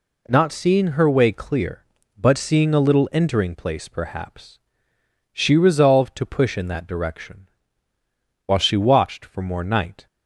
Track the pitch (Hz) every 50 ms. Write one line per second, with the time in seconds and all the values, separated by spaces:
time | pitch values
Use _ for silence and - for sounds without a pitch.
0 | _ _ _ _ _ - 120 143 160 147 - - - 175 185 196 196 175 135 147
1 | 165 151 135 131 123 113 101 - - - 147 131 90 - - _ _ _ _ _
2 | _ _ _ 104 98 123 139 - - - 156 156 156 156 156 147 139 143 143 139
3 | 139 - - 156 170 151 - 110 95 87 82 - - 85 78 76 - - _ -
4 | 80 - - 80 - - _ - - - _ _ _ _ _ _ _ _ _ _
5 | _ _ _ _ _ _ _ - - - 143 165 175 190 165 143 147 139 135 131
6 | 127 - _ - - _ - - 135 117 - 101 90 90 87 80 82 87 90 85
7 | 85 80 80 - - - 92 98 98 _ _ _ _ _ _ _ _ _ _ _
8 | _ _ _ _ _ _ _ _ _ - 98 95 - - 113 101 101 120 139 127
9 | 98 - - - - - _ 101 92 92 87 87 87 92 113 110 87 - - -
10 | _ _ _ _ _